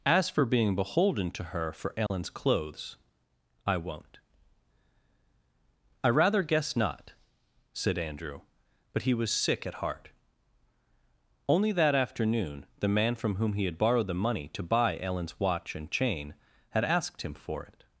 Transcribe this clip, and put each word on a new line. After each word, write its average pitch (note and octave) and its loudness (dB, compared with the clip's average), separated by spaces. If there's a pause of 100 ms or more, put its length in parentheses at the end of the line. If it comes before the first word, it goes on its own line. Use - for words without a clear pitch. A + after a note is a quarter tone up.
As F3 2
for C#3+ 4
being A2+ 4
beholden G#2+ 0
to G2 -8
her E2 -4
for - -8
Ellen's F#2+ -2
clothes, D#2+ -4 (680)
I F#2+ 2
won't." D#2+ -10 (1900)
"I C3 6
rather F#3 4
guess D3+ 0
not," - -2 (580)
said F2+ -2
Andrew, D2+ -6 (520)
but A#2+ -2
he C3 2
was A#2 0
sick - -2
at F2 -8
heart. - -6 (1400)
Only G3+ 4
that D#3+ 4
afternoon A2 0 (140)
the G2+ 2
man G#2+ 4
from G#2+ -2
whom G#2+ 0
he G2+ 0
had E2+ -4
borrowed A2+ 2
the F2+ -2
money F#2+ -2
to F#2 -6
buy G#2+ 2
Ellen's F2+ -4
watch F#2 0
and D#2 -8
chain D2+ -2 (380)
had A2 0
asked E3 -2
him D2+ -6
for D2+ -6
it. - -20 (180)